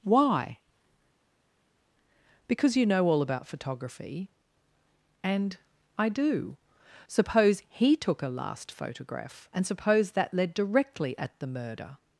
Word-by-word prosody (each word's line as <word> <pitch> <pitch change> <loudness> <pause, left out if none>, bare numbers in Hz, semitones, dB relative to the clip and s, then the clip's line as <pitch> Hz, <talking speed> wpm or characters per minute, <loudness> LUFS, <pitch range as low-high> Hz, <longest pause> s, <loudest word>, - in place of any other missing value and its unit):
"Why?" 260 +7 +4 1.9
"Because 260 +1 +3
you 250 - +6
know 190 -4 +4
all 155 -3 +4
about 135 -3 -3
photography 140 +5 -9 0.9
and 195 0 -1 0.4
I 215 +1 +2
do. 285 +7 -1 0.5
Suppose 205 -3 +4
he 270 +7 +5
took 175 - -2
a 140 - -2
last 125 - -8
photograph, - - -11
and 185 0 -1
suppose 210 0 +2
that 190 -2 0
led 180 -2 0
directly 205 - 0
at - - -8
the 140 - -7
murder!" 125 +1 -9
190 Hz, 120 wpm, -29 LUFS, 145-220 Hz, 1.9 s, you